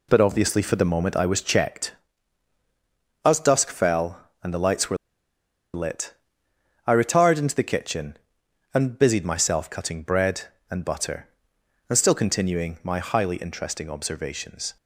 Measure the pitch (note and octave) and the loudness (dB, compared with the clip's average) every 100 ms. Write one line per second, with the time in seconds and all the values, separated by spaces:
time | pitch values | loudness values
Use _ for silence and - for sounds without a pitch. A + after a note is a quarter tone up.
0 | _ A#2 G2+ G2+ G2 G#2 G2 G2 F#2 E2+ | _ 4 6 4 2 0 0 2 2 2
1 | F2+ - F2+ F#2+ - G#2 D#2 - - - | 0 0 0 0 0 0 0 -6 -12 -14
2 | _ _ _ _ _ _ _ _ _ _ | _ _ _ _ _ _ _ _ _ _
3 | _ _ C3+ D#3 - C3+ - - F2+ E2 | _ _ 2 4 4 2 0 0 0 2
4 | E2+ F#2+ _ _ F2+ F2 F#2 G2+ - F#2+ | -2 -8 _ _ -6 0 0 0 -2 -4
5 | _ _ _ _ _ _ _ E2+ E2 - | _ _ _ _ _ _ _ -6 -6 -6
6 | - _ _ _ _ _ _ _ - A#2 | -12 _ _ _ _ _ _ _ 2 2
7 | A2+ E3+ F3 D#3 D3 - - - - E2+ | 4 4 4 2 0 -2 -2 -4 -4 -8
8 | D2 - _ _ _ _ _ C3+ C3 A#2 | -8 -14 _ _ _ _ _ -2 -2 2
9 | C3+ A2 E2+ E2 - E2 - - - E2 | 4 4 0 -2 0 -2 -4 -10 -8 -10
10 | D#2 F#2 F#2+ F#2 - _ _ G2 E2 D#2 | -2 0 0 -2 -12 _ _ -6 -6 -6
11 | - - - _ _ _ _ _ _ A#2+ | -6 -8 -12 _ _ _ _ _ _ 2
12 | - E3 G#2 - F#2 F2 E2+ E2+ F#2 F2+ | 4 2 0 0 0 -2 -4 -6 -4 -4
13 | - A#2 F#2+ F2+ E2+ - D#2+ - D#2+ D2 | 0 0 0 -4 -8 -8 -8 -8 -8 -8
14 | - D#2 C#2+ C#2 - - - - | -8 -6 -8 -8 -12 -10 -12 -10